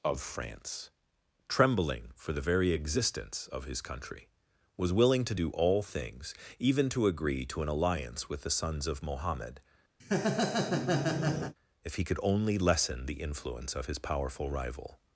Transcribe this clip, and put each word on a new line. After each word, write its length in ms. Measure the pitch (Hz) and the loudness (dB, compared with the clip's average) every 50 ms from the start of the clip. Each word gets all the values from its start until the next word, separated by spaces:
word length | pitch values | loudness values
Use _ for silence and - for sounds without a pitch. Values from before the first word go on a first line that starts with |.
| - | 2
of 160 | 78 69 65 | 0 0 0
France, 680 | - - - - 62 55 53 - - - - - - - _ _ _ _ _ _ _ _ _ _ _ | -4 -6 -6 -6 -6 -6 -8 -10 -10 -10 -10 -10 -12 -14 _ _ _ _ _ _ _ _ _ _ _
trembling 600 | - - - 131 131 123 98 85 73 64 58 55 58 - | -4 6 6 6 8 8 4 2 2 0 -4 -8 -14 -16
for 180 | - - - 76 | -10 -6 -4 -4
the 80 | 73 | -2
very 300 | 67 80 90 92 92 92 | 2 2 2 4 4 4
existence 760 | 82 78 73 73 - 123 113 - - - 50 50 - - - - | 2 2 0 0 2 2 2 2 -2 -4 -8 -8 -10 -10 -8 -8
of 140 | - 65 65 | -8 -8 -6
his 160 | 69 64 - | -6 -8 -8
country, 480 | - 76 69 65 - - - - - _ _ _ _ _ _ _ _ _ _ | -6 -8 -10 -10 -8 -10 -12 -12 -14 _ _ _ _ _ _ _ _ _ _
was 160 | - 92 87 | -2 0 2
willing 320 | 90 107 120 127 131 127 123 | 6 6 6 6 6 4 2
to 120 | - 110 | 0 0
do 160 | 90 82 | 0 0
all 340 | - - - 82 90 95 104 | 0 2 2 4 4 4 2
things, 540 | - - - 76 62 57 57 62 90 - - - - - - _ | 0 -2 -6 -6 -6 -6 -10 -12 -14 -14 -14 -14 -16 -18 -8 _
even 280 | 123 131 135 143 139 | 2 4 4 4 2
to 200 | 131 - 131 110 | 2 2 4 4
agree 360 | 101 85 76 80 73 69 65 65 | 4 2 2 0 0 0 0 -4
to 180 | 64 - 85 78 | -4 -4 -2 -2
an 40 | |
alliance 640 | 73 76 76 85 90 90 76 64 58 58 - - - | 0 0 2 2 2 2 0 -4 -8 -8 -10 -8 -6
with 120 | 73 71 | -8 -6
the 80 | - - | -4 -2
sons 360 | - - - 80 78 73 71 | -2 -2 -2 -2 -4 -2 -2
of 160 | 80 73 69 | -4 -4 -4
Mohammed, 580 | 80 76 69 67 71 85 78 62 55 60 65 - _ _ _ _ _ _ _ _ - - 196 170 - 226 - 220 233 - - 233 - - 185 147 - 185 170 143 143 165 156 147 165 151 - - 131 - - _ _ _ _ _ _ | -4 -6 -6 -4 -4 -4 -4 -4 -6 -10 -12 -14 _ _ _ _ _ _ _ _ -4 0 0 2 2 2 2 2 0 0 0 0 0 0 0 0 2 2 2 2 2 0 0 2 2 0 0 0 -2 -6 -8 _ _ _ _ _ _
if 120 | - - | -8 -4
he 100 | - 90 | -4 0
could 140 | - - - - | 0 0 0 2
only 340 | 101 98 104 107 107 104 | 2 4 4 4 2 2
lessen 480 | 98 90 87 85 80 - - - 64 65 | 4 4 4 4 4 2 -2 -2 -4 -4
the 160 | 71 73 - | -6 -4 -4
influence 540 | - 76 71 - - 65 60 60 58 - - | -4 -6 -6 -6 -6 -8 -6 -6 -8 -6 -6
of 120 | 67 64 | -6 -4
his 120 | - 71 - | -4 -6 -6
powerful 500 | - - 76 71 69 65 - - 76 69 | -4 -2 -2 -2 -2 -4 -4 -4 -4 -2
rival. 520 | 71 67 64 60 60 - - - 76 _ _ _ _ | -2 -2 -4 -4 -6 -8 -12 -14 -16 _ _ _ _